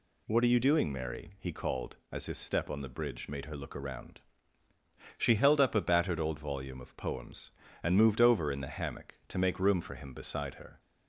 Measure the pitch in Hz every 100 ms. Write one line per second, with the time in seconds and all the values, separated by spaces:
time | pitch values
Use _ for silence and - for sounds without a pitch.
0 | _ _ - 113 120 120 131 156 85 67
1 | 62 60 - - 90 80 80 64 58 -
2 | _ 73 - 80 - 90 - 71 69 64
3 | 73 64 - 73 69 76 69 - 69 62
4 | 52 - _ _ _ _ _ _ _ _
5 | - - - 104 139 147 131 107 87 87
6 | 87 80 78 73 73 69 67 65 62 -
7 | 87 65 57 - - _ - - 87 95
8 | 113 107 120 107 76 69 69 - 80 64
9 | - _ _ 92 92 90 95 92 - 67
10 | 69 62 - - 71 - 69 - _ _